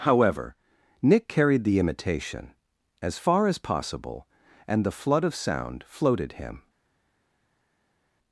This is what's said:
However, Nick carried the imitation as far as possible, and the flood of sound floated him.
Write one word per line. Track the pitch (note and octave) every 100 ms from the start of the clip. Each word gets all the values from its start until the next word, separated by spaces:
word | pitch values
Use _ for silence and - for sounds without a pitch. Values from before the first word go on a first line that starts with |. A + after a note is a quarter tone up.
However, | D3 B2 G#2+ C#2+ A#1 - _ _ _ _
Nick | B2+ A3 -
carried | - D3 C3+ G#2
the | G2
imitation | F2 C#2+ G2 D#2 - - B1+ _ _ _ _ _
as | F2 -
far | - F#3 G#3+
as | F3
possible, | - D#2+ - C2+ B1 A1+ - _ _ _ -
and | G#2+ G2
the | -
flood | C#3 C#3+ D#3
of | -
sound | - C#2+ B1 B1+ -
floated | - D3 A2+ C#2
him. | - C2 B1 _ _ _ _ _ _ _ _ _ _ _ _ _ _ _ _ _